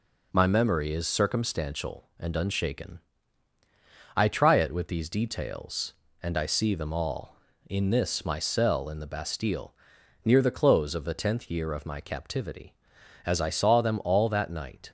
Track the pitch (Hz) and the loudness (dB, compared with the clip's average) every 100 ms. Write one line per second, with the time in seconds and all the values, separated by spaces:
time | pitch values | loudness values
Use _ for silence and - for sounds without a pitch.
0 | _ _ _ 92 92 104 117 82 76 80 | _ _ _ 4 6 4 4 2 0 -2
1 | 85 - 101 120 113 - 73 - - - | -2 0 2 2 -2 -4 -4 -6 -8 -10
2 | _ _ 85 80 95 - 80 69 60 82 | _ _ -4 -2 -2 -2 -4 -6 -12 -14
3 | _ _ _ _ _ _ _ _ _ - | _ _ _ _ _ _ _ _ _ -20
4 | - - 107 - 151 135 73 82 85 85 | -6 2 2 4 6 6 4 -2 -2 -4
5 | 80 104 113 - 60 50 50 - - _ | -4 -4 -4 -4 -6 -8 -10 -10 -10 _
6 | _ _ 85 82 76 - 110 90 78 80 | _ _ -4 -2 -2 0 0 0 -2 -2
7 | 80 - - _ _ _ _ 98 98 120 | -2 -4 -8 _ _ _ _ -2 2 2
8 | 95 - 85 76 - - 113 73 69 78 | 0 -4 -4 -4 -2 0 2 2 -2 -8
9 | 73 71 76 - 113 78 - _ _ _ | -8 -8 -8 -4 -2 -2 -6 _ _ _
10 | _ _ 110 131 127 - 147 95 73 82 | _ _ 4 4 4 4 6 6 4 -4
11 | 76 80 104 117 - 85 80 73 80 71 | -4 -2 -2 -2 -4 -4 -2 -6 -8 -10
12 | - 69 - 139 92 - - _ _ _ | -8 -10 -6 -8 -6 -10 -16 _ _ _
13 | - - - 87 80 - 104 120 113 110 | -20 -10 -2 -2 0 0 4 4 4 -2
14 | 87 98 113 104 - 82 65 - - | 2 2 2 0 -2 -6 -8 -14 -20